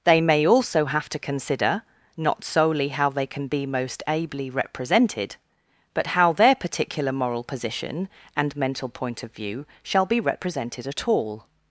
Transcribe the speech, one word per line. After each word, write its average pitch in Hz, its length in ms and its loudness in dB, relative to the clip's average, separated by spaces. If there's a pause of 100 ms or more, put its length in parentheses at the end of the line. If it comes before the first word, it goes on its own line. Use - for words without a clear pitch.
They 165 180 6
may 156 260 4
also 196 380 4
have 139 240 -2
to - 100 -6
consider, 139 640 -2 (340)
not 156 260 -2
solely 156 460 2
how 143 200 0
they 135 180 -2
can 139 200 -6
be 139 180 -2
most 131 420 -4
ably 147 420 -4
represented, 131 840 0 (580)
but - 140 0
how 175 260 4
their 233 220 6
particular - 560 -4
moral 123 320 -2
position 143 680 -6 (260)
and 147 200 0
mental 135 340 -2
point 120 340 -6
of 113 100 -12
view 101 320 -8 (180)
shall 190 220 2
be 233 140 0
represented 135 680 -4
at - 200 -6
all. 110 380 0 (240)